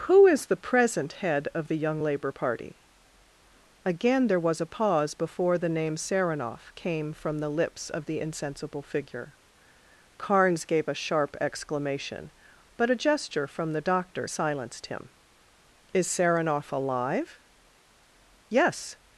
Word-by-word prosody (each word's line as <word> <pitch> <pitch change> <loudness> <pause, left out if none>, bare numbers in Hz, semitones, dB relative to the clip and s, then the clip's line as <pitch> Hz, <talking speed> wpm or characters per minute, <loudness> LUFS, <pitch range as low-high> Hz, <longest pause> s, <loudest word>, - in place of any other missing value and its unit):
"Who 390 +3 +11
is 330 -8 +6
the 190 - +2
present 230 - +2
head 150 -7 -1
of 165 -1 -4
the 160 - -1
Young 155 0 -2
Labor 140 -2 -1
party?" 135 - -5 1.0
Again 240 +9 +3
there 185 -5 +3
was 165 -1 +1
a 165 - -2
pause 160 -8 +1
before 175 +2 0
the 175 -1 -1
name 160 -1 -1
"Saranoff" 160 - -2
came 155 -4 -4
from 155 -2 -4
the 150 0 -3
lips 150 +3 -2
of 165 - -6
the 155 0 -4
insensible 150 -1 -7
figure. 140 -4 -7 0.8
Carnes 185 -5 +4
gave 160 -2 +1
a 140 0 -3
sharp 150 -4 0
exclamation 145 -1 -4 0.5
but 235 +1 +2
a 255 - +5
gesture 290 - +1
from 160 +3 -5
the 155 - -1
doctor 185 +2 -1
silenced 145 -8 -4
him. - - -11 0.8
"Is 180 -3 +3
Saranoff 165 -5 +2
alive?" 135 - -2 1.1
"Yes." - - +2
160 Hz, 140 wpm, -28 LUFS, 150-185 Hz, 1.1 s, Who